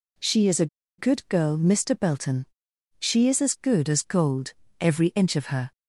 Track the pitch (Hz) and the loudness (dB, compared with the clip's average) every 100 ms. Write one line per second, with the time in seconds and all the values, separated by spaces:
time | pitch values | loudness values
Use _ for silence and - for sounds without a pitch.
0 | _ _ - 220 202 175 160 _ _ _ | _ _ -2 2 2 2 -2 _ _ _
1 | 247 285 _ 180 151 156 170 208 - 262 | -2 -2 _ 0 0 2 2 2 -2 -2
2 | 185 139 - 131 135 _ _ _ _ _ | -2 -2 -4 -4 -6 _ _ _ _ _
3 | - 233 247 269 277 - 269 208 143 147 | -2 2 2 2 -2 -2 0 0 0 -2
4 | - 185 151 131 135 - - _ 170 156 | 0 0 0 -2 -6 -14 -20 _ -2 2
5 | 170 - 185 156 - 131 127 _ | 0 2 0 0 -4 -6 -6 _